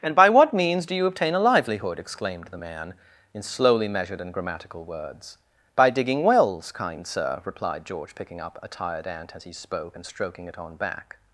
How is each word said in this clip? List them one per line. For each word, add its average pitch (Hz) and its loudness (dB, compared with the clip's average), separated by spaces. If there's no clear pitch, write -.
"And 156 -2
by 190 10
what 285 8
means 175 2
do 185 -4
you 185 2
obtain 180 0
a 185 2
livelihood?" 117 2
exclaimed 90 -8
the 92 -12
man, 82 -10
in 107 -10
slowly 117 2
measured 92 -4
and 90 -8
grammatical 87 -8
words. 78 -12
"By 127 8
digging 131 0
wells, 151 2
kind 85 -8
sir," 71 -4
replied 85 -6
George, 80 -10
picking 87 -12
up 82 -12
a 101 -14
tired 85 -8
ant 82 -10
as 82 -16
he 87 -16
spoke 85 -10
and 87 -16
stroking 90 -8
it 85 -14
on 82 -12
back. - -8